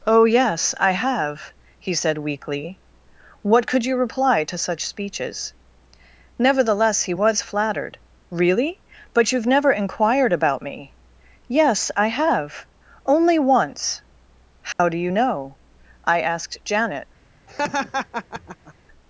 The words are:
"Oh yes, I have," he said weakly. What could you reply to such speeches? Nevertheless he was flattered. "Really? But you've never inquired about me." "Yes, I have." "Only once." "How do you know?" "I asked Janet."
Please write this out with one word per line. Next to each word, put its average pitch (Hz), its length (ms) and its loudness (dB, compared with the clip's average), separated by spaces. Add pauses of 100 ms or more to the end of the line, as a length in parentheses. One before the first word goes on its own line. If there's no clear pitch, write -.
"Oh 226 160 6
yes, 226 560 2
I 190 140 2
have," 185 600 -4 (240)
he - 160 -6
said 156 240 0
weakly. 147 640 -8 (640)
What 233 240 4
could 254 180 0
you 262 100 0
reply 247 500 2
to 175 120 -10
such 165 300 -4
speeches? - 680 -8 (840)
Nevertheless 226 640 2
he 185 100 -4
was 208 300 0
flattered. 202 560 -4 (320)
"Really? 185 500 0 (320)
But 233 220 2
you've 233 120 -2
never 269 280 2
inquired 220 580 0
about 147 300 0
me." 143 320 -12 (540)
"Yes, 262 500 2
I 208 100 2
have." 226 580 -2 (400)
"Only 330 320 4
once." 254 600 0 (640)
"How - 260 0
do 165 80 0
you 175 160 -2
know?" 180 480 -2 (480)
"I 170 160 2
asked - 420 -6
Janet." 208 440 -4 (2000)